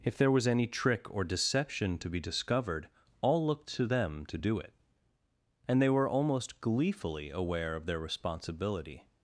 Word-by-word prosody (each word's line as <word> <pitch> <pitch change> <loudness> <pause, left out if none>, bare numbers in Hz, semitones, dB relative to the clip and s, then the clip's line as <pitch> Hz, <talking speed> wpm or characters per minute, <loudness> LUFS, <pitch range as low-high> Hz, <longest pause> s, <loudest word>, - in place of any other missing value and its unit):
If 120 - -2
there 135 -1 +6
was 130 -2 +5
any 120 0 +4
trick 120 0 0
or 100 -2 0
deception 95 - +1
to 90 - -6
be 90 +1 -3
discovered 80 - -1 0.3
all 165 -1 +4
looked 150 0 -1
to 125 - +1
them 100 -13 -1
to - - -7
do 105 +7 0
it, - - -10 0.9
and 125 +2 +5
they 135 - +6
were 135 0 +4
almost 135 -2 0
gleefully 115 - -1
aware 85 -1 -2
of 80 0 -9
their 85 -2 -2
responsibility. 80 +1 -5
105 Hz, 170 wpm, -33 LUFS, 85-135 Hz, 0.9 s, there